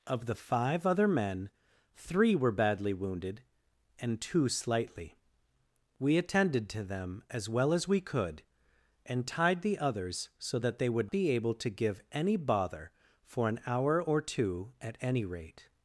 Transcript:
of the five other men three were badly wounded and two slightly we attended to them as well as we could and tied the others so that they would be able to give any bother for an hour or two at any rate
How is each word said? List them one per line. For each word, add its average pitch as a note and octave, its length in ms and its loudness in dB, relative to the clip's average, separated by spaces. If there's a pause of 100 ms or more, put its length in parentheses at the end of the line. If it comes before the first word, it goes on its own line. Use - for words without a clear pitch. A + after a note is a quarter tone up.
of B2 180 -4
the A2+ 100 -2
five C3 500 0
other F#3+ 220 4
men G2+ 420 0 (460)
three G3+ 400 4
were B2+ 160 4
badly G2+ 420 2
wounded F#2+ 480 -4 (580)
and A#2 200 -2
two D3 300 2
slightly A#2 680 -2 (840)
we C#3+ 180 4
attended F3 520 2
to A2 140 -6
them F#2 460 -6
as G#2+ 180 -6
well B2 260 2
as E3+ 140 0
we F#3+ 140 2
could F#2 400 -4 (640)
and B2 220 -2
tied E3+ 340 0
the G#3 160 0
others G2+ 520 -2 (100)
so - 200 -4
that A#2 200 -2
they B2 100 2
would A2+ 220 0
be F#3+ 200 2
able A#2 240 2
to - 140 -4
give G#2 420 -2
any F3+ 260 0
bother F#2+ 540 -2 (340)
for A#2 240 0
an A2+ 160 -2
hour C#3 380 0
or D3+ 180 2
two G2+ 600 -2
at A2+ 200 -10
any B2+ 240 0
rate E2+ 440 -10 (160)